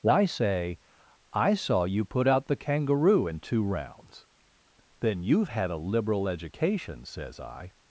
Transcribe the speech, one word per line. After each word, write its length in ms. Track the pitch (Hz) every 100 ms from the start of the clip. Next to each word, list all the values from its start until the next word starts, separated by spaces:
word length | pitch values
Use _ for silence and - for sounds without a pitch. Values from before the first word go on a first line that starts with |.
| 110
I 180 | 156
say, 540 | 196 - 110 92 87 87 _ _ - _ _
I 200 | 104 135
saw 300 | 208 - 101
you 200 | 90 98
put 220 | 107 123 127
out 200 | 135 -
the 80 |
Kangaroo 720 | 143 - 147 143 143 165 202 90
in 120 | 82
two 240 | - 113
rounds." 640 | 101 90 69 - - - _ _ _ _ _ _ _ _
"Then 240 | 117 95
you've 260 | 92 190 202
had 220 | 110 92
a 60 | 82
liberal 500 | 87 113 107 101 98
education," 800 | 87 80 - 170 208 - 64
says 340 | 62 - 69 -
I. 320 | 60 62 90 _ _